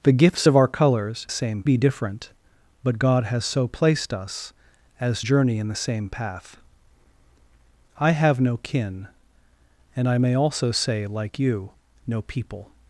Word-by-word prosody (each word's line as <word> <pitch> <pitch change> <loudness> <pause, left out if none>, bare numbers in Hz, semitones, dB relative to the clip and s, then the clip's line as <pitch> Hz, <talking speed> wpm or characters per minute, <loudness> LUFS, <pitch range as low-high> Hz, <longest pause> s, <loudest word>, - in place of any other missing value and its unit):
The 140 - +7
gifts 165 +6 +5
of 155 -3 +7
our 130 -2 +7
colors 115 -8 +1
same 110 -5 -4
be 135 +3 +3
different, 120 -5 -1 0.5
but 125 -3 -1
God 130 -1 +3
has 120 0 -3
so 125 +4 0
placed 155 +1 +1
us 95 -5 -8 0.5
as 120 -3 -2
journey 130 -1 +2
in 105 0 -4
the 105 - -6
same 110 -3 -4
path. - - -10 1.4
I 150 +2 +3
have 155 -4 +3
no 125 -2 +1
kin, 100 -9 -5 0.9
and 125 - 0
I 125 -1 +2
may 125 0 +2
also 135 -3 +1
say, 110 -2 -1
like 105 +6 -7
you, 110 -7 -1 0.4
no 115 -2 -3
people. 105 -2 -10
125 Hz, 155 wpm, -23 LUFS, 110-135 Hz, 1.4 s, The